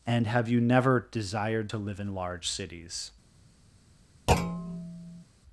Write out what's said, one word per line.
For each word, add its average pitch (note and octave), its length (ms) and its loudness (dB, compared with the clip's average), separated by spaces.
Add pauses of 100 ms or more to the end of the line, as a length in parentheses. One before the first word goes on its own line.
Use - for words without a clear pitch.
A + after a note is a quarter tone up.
'And A#2 200 2
have A#2 220 2
you A#2+ 120 4
never B2 500 6
desired A2 580 -2
to A2+ 80 -6
live G2+ 220 -6
in G2+ 160 -6
large F2+ 340 -6
cities?" E2+ 640 -8 (2500)